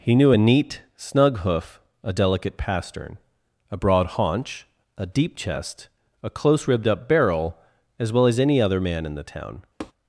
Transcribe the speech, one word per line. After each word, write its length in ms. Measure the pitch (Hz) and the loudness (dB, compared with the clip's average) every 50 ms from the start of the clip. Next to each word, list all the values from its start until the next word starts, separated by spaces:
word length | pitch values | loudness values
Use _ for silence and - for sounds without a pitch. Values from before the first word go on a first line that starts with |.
He 140 | _ 117 120 | _ 4 4
knew 160 | 127 143 139 | 6 6 6
a 80 | 123 104 | 6 6
neat, 420 | 107 117 127 143 143 - - - - _ _ | 6 6 4 4 2 -2 -8 -18 -18 _ _
snug 440 | _ - - - 139 139 143 127 101 | _ -18 -2 2 2 4 4 2 -2
hoof, 420 | 85 95 87 80 - - - _ _ _ _ _ | -2 -2 -2 -2 -4 -8 -20 _ _ _ _ _
a 120 | - 117 92 | -10 -6 -2
delicate 420 | - 98 95 95 92 - 98 - | 0 0 0 0 -2 -4 -8 -8
pastern, 640 | - - - 98 87 - - - - - - - - _ _ _ _ _ _ _ _ _ _ | -6 -6 -4 -4 -6 -6 -8 -14 -14 -14 -14 -16 -20 _ _ _ _ _ _ _ _ _ _
a 60 | - | -10
broad 320 | 92 - 101 95 92 90 | -2 2 2 4 4 2
haunch, 580 | 87 - - 107 80 82 110 - - - - - _ _ _ _ _ _ | 0 -2 -2 -2 -2 -2 -4 -6 -8 -14 -18 -20 _ _ _ _ _ _
a 100 | - 101 | -10 -10
deep 280 | 87 - 131 147 - _ | -4 -2 -2 -2 -2 _
chest, 540 | - - 95 78 67 - - - - - _ _ _ _ _ _ _ | -10 -8 -6 -6 -6 -8 -12 -16 -18 -20 _ _ _ _ _ _ _
a 80 | - 107 | -14 -12
close 380 | _ - - 147 151 147 - - | _ 0 2 2 2 2 2 -2
ribbed 180 | 127 117 107 | -2 0 2
up 220 | 113 104 87 - - | -2 -2 -2 -2 0
barrel, 480 | 151 165 135 98 85 80 80 82 - _ _ _ _ _ _ _ _ _ | 0 2 2 2 0 -2 -4 -6 -8 _ _ _ _ _ _ _ _ _
as 140 | 120 107 | -6 -2
well 120 | 113 123 123 | 2 2 2
as 140 | 123 113 123 | 2 2 2
any 240 | 131 147 147 131 | 2 2 2 2
other 180 | 110 95 95 92 | 2 2 0 0
man 240 | 92 87 85 80 80 | 0 -2 -4 -4 -6
in 120 | 76 73 | -8 -10
the 80 | 73 71 | -10 -12
town. 400 | - - - - 50 53 98 - _ _ _ - - _ _ _ | -12 -14 -12 -12 -12 -14 -16 -18 _ _ _ -18 -18 _ _ _